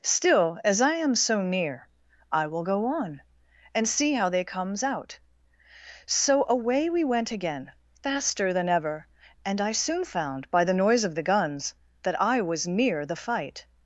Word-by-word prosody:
Still, 235 - +4
as 205 +2 +4
I 285 +5 +5
am 310 -5 +1
so 225 -3 +3
near, 180 -8 -3 0.4
I 155 -1 +1
will 165 +2 -5
go 195 +5 -1
on 250 - -4 0.5
and 225 0 +2
see 295 +5 +3
how 195 -9 +1
they 180 0 0
comes 190 +1 -5
out. 270 +1 -4 0.9
So 275 -1 +4
away 250 +6 +1
we 340 -1 +1
went 240 -4 0
again, 165 - -6 0.3
faster 275 -9 0
than 180 -1 -1
ever; 160 -3 -1 0.4
and 195 +1 -2
I 210 +2 -1
soon 320 +10 0
found, 140 - -6
by 175 -1 +4
the 185 +1 +1
noise 210 +5 +4
of 195 -5 -2
the 165 - -3
guns, 160 - 0 0.3
that - - -2
I 245 0 +3
was 165 -3 -2
near 175 - 0
the 170 - -5
fight. 235 +5 -6
200 Hz, 175 wpm, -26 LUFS, 170-245 Hz, 0.9 s, I